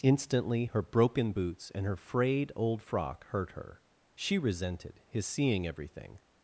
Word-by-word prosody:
Instantly 130 -3 +4
her 110 -3 0
broken 115 -1 +4
boots 90 -3 -4
and 100 0 -4
her 100 -1 -1
frayed 130 +8 +1
old 115 -1 0
frock - - -4
hurt - - -3
her. - - -14 0.3
She 200 -1 +1
resented 90 - -3
his 105 - -3
seeing 110 - +2
everything. 75 -3 -10
115 Hz, 150 wpm, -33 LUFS, 95-130 Hz, 0.3 s, Instantly